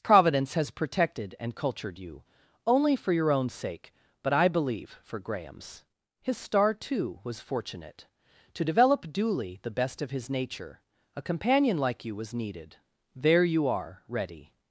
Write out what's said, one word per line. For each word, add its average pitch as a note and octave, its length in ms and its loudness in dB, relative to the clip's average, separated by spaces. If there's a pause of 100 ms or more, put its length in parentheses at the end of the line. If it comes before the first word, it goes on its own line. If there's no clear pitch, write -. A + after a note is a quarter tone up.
Providence E3 520 6
has D#3 160 0
protected D3 680 -2
and A#2 160 -6
cultured A2 440 -6
you, E2 240 -12 (420)
only C#4+ 300 4
for G3 180 -2
your D#3+ 180 2
own C3 180 2
sake, - 440 -10 (300)
but C#3 100 0
I D#3 140 4
believe C#3+ 560 -2
for - 160 -10
Graham's. - 640 -10 (360)
His B3+ 160 -4
star, G#3 360 2
too, F#3+ 500 -6
was A#2+ 160 -8
fortunate: - 680 -8 (460)
to E3+ 120 -4
develop A#3 480 2
duly C#3+ 480 -2
the A#2 100 -6
best B2+ 300 -4
of C3 100 -6
his C3 180 -6
nature, C3 520 -6 (340)
a C#3+ 60 -8
companion A#3 560 2
like C3 260 -2
you A2 120 -6
was G#2+ 180 -8
needed: F#2+ 440 -8 (380)
there D#3 280 6
you D#3+ 240 2
are, F2+ 400 -4
ready. F2+ 460 -6 (160)